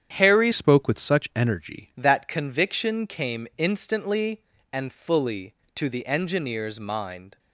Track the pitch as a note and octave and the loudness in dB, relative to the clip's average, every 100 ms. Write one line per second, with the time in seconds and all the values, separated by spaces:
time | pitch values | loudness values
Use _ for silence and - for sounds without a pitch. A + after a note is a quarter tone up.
0 | _ - G3 G#3 A#3 - - C#3+ - A2 | _ 4 6 6 4 2 6 6 4 -4
1 | - D3 - - A#2+ F2+ - - - - | 0 0 0 0 0 0 -6 -16 -18 0
2 | C#3 C#3 - E3+ C#3+ B2+ F#3 - A3 A3 | 2 2 0 -6 -4 -2 -2 0 -2 -4
3 | G#3+ - C3 A#2 A#2 - E3 G#3 - G#3+ | -6 -6 -6 -6 -10 -2 0 0 -2 -4
4 | F#3+ G#3 G#3+ G#3+ _ _ _ C3+ C3 - | 0 -2 -2 -6 _ _ _ -8 -8 -10
5 | - E3 B2+ G#2 F#2+ _ _ - C#3+ B2 | 0 2 2 -4 -10 _ _ -6 -4 -4
6 | A#2+ D3 F3+ F#3 C3+ A2+ A2 G#2+ G#2 G#2+ | -4 -4 -2 -4 -4 -6 -6 -8 -6 -6
7 | G2 F#2 F#2+ _ _ | -6 -12 -18 _ _